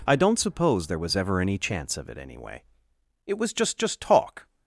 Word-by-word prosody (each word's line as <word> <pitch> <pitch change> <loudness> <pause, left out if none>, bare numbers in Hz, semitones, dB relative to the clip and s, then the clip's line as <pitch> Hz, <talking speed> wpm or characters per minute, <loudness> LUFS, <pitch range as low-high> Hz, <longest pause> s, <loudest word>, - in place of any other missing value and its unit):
I 140 - +6
don't 200 +9 +3
suppose 170 - +1
there 85 -1 -4
was 85 +2 -1
ever 95 -1 0
any 100 +2 -1
chance - - -3
of - - -12
it, - - -14
anyway. 65 0 -15 0.6
It 200 - -3
was 225 -1 -2
just 225 -2 0
just 225 -2 -2
talk. - - +2
100 Hz, 205 wpm, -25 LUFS, -, 0.6 s, I